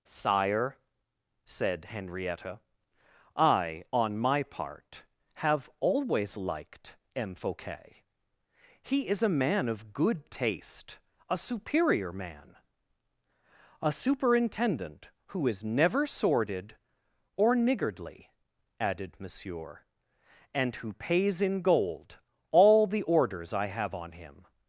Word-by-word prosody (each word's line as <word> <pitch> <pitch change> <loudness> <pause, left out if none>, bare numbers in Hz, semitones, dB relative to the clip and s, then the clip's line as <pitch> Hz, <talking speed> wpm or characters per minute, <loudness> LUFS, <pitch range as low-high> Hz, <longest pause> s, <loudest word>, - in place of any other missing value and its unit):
"Sire," 105 +7 0 0.7
said 90 -2 -3
Henrietta, 95 -4 -7 0.8
"I, 80 0 +3
on 110 -4 +1
my 130 +5 +2
part, 140 - -10 0.3
have 150 -3 0
always 250 - +1
liked 95 -3 -8 0.2
M. 95 - -5
Fouquet. - - -9 0.8
He 275 +1 -1
is 200 +1 -1
a 225 - +4
man 135 -6 +1
of 110 -1 -7
good 155 - 0
taste, - - -4 0.3
a - - +1
superior 245 - 0
man." 85 -5 -12 1.2
"A 155 - +1
superintendent 235 - 0 0.2
who 180 -8 -3
is 110 -5 -1
never 165 - +3
sordid 105 - -1 0.6
or 220 +6 +5
niggardly," 240 - -1 0.5
added - - -3
Monsieur; 85 -4 -11 0.7
"and 130 -4 0
who 110 -3 -8
pays 185 - +1
in 195 -1 +1
gold 185 -1 +1 0.3
all 215 +5 +9
the 210 +1 -1
orders 95 - +1
I 100 0 0
have 100 -1 -4
on 85 -3 -9
him." 75 -5 -18
125 Hz, 105 wpm, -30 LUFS, -, 1.2 s, all